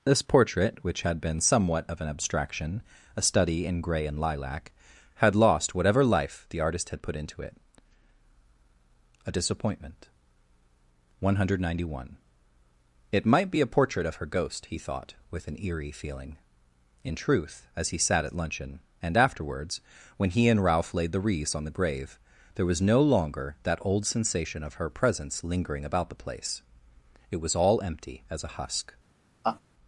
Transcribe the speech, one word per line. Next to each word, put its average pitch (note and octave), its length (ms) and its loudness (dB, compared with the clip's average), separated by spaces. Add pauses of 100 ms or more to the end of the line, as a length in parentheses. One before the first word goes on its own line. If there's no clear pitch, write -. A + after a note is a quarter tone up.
This C3+ 200 4
portrait, A2 600 4
which F2 200 -2
had E2+ 180 0
been D#2+ 200 -2
somewhat E2+ 460 2
of D#2+ 140 -8
an D#2 60 -4
abstraction, D2+ 760 -4 (340)
a - 60 -4
study E2+ 460 2
in F2 140 -2
grey D#2+ 260 -2
and D2 100 -4
lilac, D2 540 -6 (440)
had G#2 200 4
lost G#2 400 4
whatever G2+ 280 4
life F2+ 460 0
the E2 100 -8
artist D#2+ 300 -2
had - 140 -10
put D#2+ 120 -6
into D2+ 280 -10
it. - 120 -12 (1700)
A - 40 -6
DISAPPOINTMENT. - 760 -4 (1080)
One G2 160 2
hundred F#2+ 260 2
ninety E2+ 380 -4
one" - 180 -14 (920)
It G#2 160 2
might F3+ 240 4
be E3 100 0
a B2+ 60 2
portrait G#2+ 400 2
of D#2 80 -4
her - 100 -10
ghost," D#2+ 420 -4
he D#2+ 120 -8
thought, - 340 -10 (160)
with - 180 -10
an D2+ 140 -8
eerie D#2+ 300 -6
feeling. C#2+ 460 -12 (680)
In - 120 -6
truth, - 600 -2
as E2+ 140 -2
he E2 100 -6
sat D#2+ 260 2
at C2+ 100 -10
luncheon, D2+ 440 -6 (240)
and E2+ 120 -2
afterwards, D#2 680 0 (360)
when F#2+ 140 0
he A#2 180 4
and G#2+ 140 4
Ralph E2+ 320 2
laid E2+ 160 0
the F#2+ 100 -2
wreaths F#2 320 -2
on D2+ 100 -4
the D2+ 80 -6
grave, C#2+ 460 -4 (380)
there F#2+ 100 0
was F2 160 2
no A2 220 6
longer D#2 600 2
that E2+ 200 0
old G2+ 240 0
sensation E2+ 560 -2
of D2+ 120 -10
her E2 140 -4
presence D#2+ 540 0
lingering E2 420 -2
about F2 240 -2
the - 60 -10
place. - 480 -10 (680)
It F2+ 100 -4
was D#2+ 160 -2
all F#2+ 280 6
empty D#2 460 -8
as E2 120 -6
a - 120 -10
husk. - 400 -8 (920)